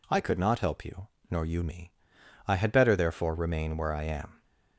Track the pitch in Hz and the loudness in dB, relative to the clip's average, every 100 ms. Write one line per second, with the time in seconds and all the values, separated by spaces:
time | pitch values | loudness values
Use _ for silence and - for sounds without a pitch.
0 | _ 190 - 85 95 117 85 76 - - | _ -2 0 2 2 2 0 -4 -10 -14
1 | 98 _ _ 85 80 85 85 87 82 _ | -16 _ _ -4 -2 -2 -4 -8 -16 _
2 | _ _ - - - 92 107 131 123 95 | _ _ -20 -12 -2 0 4 4 6 4
3 | 85 - 82 80 82 80 78 80 78 76 | 2 0 -2 -2 -2 -2 -2 -2 -2 -2
4 | 78 76 - - _ _ _ | -4 -6 -8 -18 _ _ _